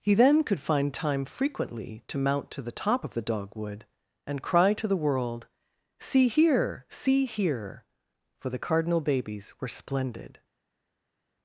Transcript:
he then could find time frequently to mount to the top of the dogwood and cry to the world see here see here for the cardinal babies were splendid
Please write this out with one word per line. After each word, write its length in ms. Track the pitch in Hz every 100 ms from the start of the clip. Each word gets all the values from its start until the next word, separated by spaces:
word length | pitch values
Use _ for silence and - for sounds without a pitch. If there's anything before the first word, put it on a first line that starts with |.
he 140 | -
then 280 | 202 262 302
could 160 | 294 170
find 320 | - 147 143
time 340 | - 156 139
frequently 760 | 135 - 285 - - 117 101 107 -
to 100 | 143
mount 320 | 135 143 -
to 120 | -
the 80 | 117
top 340 | - 202 247
of 140 | -
the 60 | 117
dogwood 600 | 110 110 101 107 104 104 - _ _ _ -
and 160 | 143
cry 320 | - 175 190
to 120 | 208 202
the 160 | 190
world 440 | 151 131 123 117 - _ _ _ _ _
see 280 | - 262 254
here 580 | 302 330 254 117 87 _
see 340 | - - 269
here 640 | 269 - 185 123 101 101 _ _ _ _ _ _
for 120 | 131
the 80 | 117
cardinal 420 | - 160 165 170
babies 540 | 147 135 123 104 - -
were 80 | 123
splendid 680 | - - 135 131 113 110 - _ _ _ _ _ _ _ _ _ _